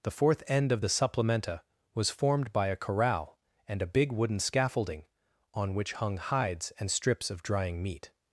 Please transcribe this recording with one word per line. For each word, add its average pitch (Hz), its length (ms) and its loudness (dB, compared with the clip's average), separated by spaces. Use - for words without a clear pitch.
The 107 80 -2
fourth 151 360 2
end 139 240 2
of 113 100 2
the 104 80 0
supplementa 113 720 0
was 107 160 0
formed 143 440 0
by 98 160 2
a 95 80 -2
corral 101 600 0
and 98 160 -4
a 87 100 -6
big 139 200 4
wooden 110 260 0
scaffolding 107 680 0
on 98 220 -2
which 101 180 -2
hung 101 260 -2
hides 98 600 -2
and 101 100 -4
strips - 420 0
of 95 120 -8
drying 92 400 -2
meat. 95 280 -6